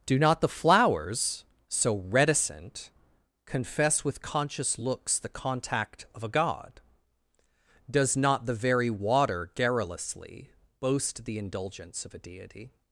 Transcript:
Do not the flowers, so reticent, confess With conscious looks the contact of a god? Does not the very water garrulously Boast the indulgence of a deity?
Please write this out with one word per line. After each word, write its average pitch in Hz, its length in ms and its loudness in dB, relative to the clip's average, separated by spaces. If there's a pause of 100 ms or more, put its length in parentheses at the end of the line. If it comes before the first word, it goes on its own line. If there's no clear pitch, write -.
Do 131 140 4
not 156 220 6
the 156 80 2
flowers, 143 960 4 (220)
so - 300 0
reticent, 95 960 0 (540)
confess 147 580 0
With - 200 -4
conscious 147 560 -4
looks 123 400 -2
the - 100 -6
contact - 840 -4
of 113 100 -10
a 113 40 -6
god? 147 520 -2 (1080)
Does 135 260 2
not 135 300 2
the 120 80 -2
very 120 360 2
water 104 640 0
garrulously 87 1000 -4 (280)
Boast 131 460 -2
the 110 120 -6
indulgence 95 680 -8
of - 80 -16
a - 40 -16
deity? 98 520 -16 (220)